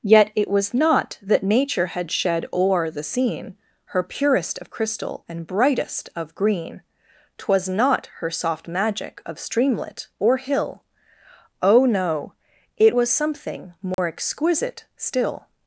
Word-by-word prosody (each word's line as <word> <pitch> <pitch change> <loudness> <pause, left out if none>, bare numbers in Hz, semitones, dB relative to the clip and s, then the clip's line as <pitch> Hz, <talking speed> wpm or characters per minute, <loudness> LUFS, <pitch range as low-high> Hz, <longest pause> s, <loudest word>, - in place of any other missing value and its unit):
Yet 215 0 +7
it 210 - +1
was 200 +1 +1
not 310 +5 +2
that 200 0 +2
nature 215 -2 +2
had 175 -1 -5
shed 170 -2 0
o'er 180 -3 +2
the 150 -1 -7
scene 235 0 -2 0.3
Her 185 - 0
purest 275 +9 0
of - - -13
crystal 220 0 -4
and 165 -1 -8
brightest 240 - +1
of 160 -1 -6
green; 195 -5 -2 0.5
'Twas 195 -3 +1
not 240 +9 +2
her 165 - -2
soft 165 -1 -3
magic 200 +5 -3
of - - -8
streamlet 245 0 -1
or 240 +5 +4
hill, 275 +2 -3 0.8
Oh! 220 +7 +7
no, 185 - 0 0.5
it 445 +1 +7
was 240 0 +3
something 290 - -2
more 185 -1 -2
exquisite 335 - -1
still. 255 -2 -2
205 Hz, 140 wpm, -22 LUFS, 180-255 Hz, 0.8 s, Yet